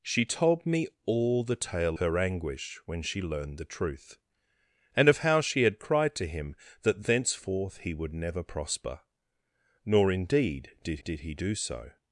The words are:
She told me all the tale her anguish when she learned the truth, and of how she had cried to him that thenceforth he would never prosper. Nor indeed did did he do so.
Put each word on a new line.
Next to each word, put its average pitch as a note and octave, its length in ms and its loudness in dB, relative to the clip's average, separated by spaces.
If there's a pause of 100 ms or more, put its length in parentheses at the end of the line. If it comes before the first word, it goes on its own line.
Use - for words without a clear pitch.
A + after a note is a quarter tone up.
She - 240 0
told E3 400 0
me E3 220 -2 (180)
all A#2 380 0
the A#2 120 -2
tale E2+ 440 -2
her E2+ 220 0
anguish F2 680 -4
when E2+ 160 -6
she F2 200 -6
learned D2 380 -6
the D2+ 80 -10
truth, - 520 -8 (760)
and C#3+ 120 8
of D3 100 8
how D#3 240 4
she C3 220 2
had G#2 160 4
cried D3+ 360 0
to F#2 100 -4
him D2+ 300 -6 (260)
that G#2 220 2
thenceforth G2 760 0
he F2 160 -6
would D#2 200 -4
never E2 280 -4
prosper. - 600 -6 (840)
Nor G#2 260 6
indeed F#2 600 0 (100)
did D#2+ 200 -4
did D#2+ 180 -6
he D#2 140 -8
do F#2 220 -2
so. A#1+ 360 -8 (220)